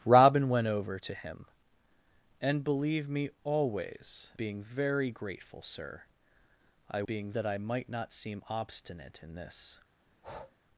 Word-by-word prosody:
Robin 135 +3 +11
went 120 -2 +4
over 100 -3 -1
to - - -6
him. - - -11 1.0
"And 140 +2 +2
believe 150 +1 +1
me 145 0 -1
always 145 -7 -2
being 105 -2 -5
very 140 +4 0
grateful, 105 -5 -10
sir. - - -7 0.9
I 105 - -1
being 100 -1 -4
that 110 -1 -1
I 100 -1 0
might 115 +5 -3
not 115 -1 -5
seem 105 -3 -3
obstinate 95 - -6
in 80 +1 -14
this." 85 - -8
115 Hz, 130 wpm, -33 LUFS, 100-140 Hz, 1.0 s, Robin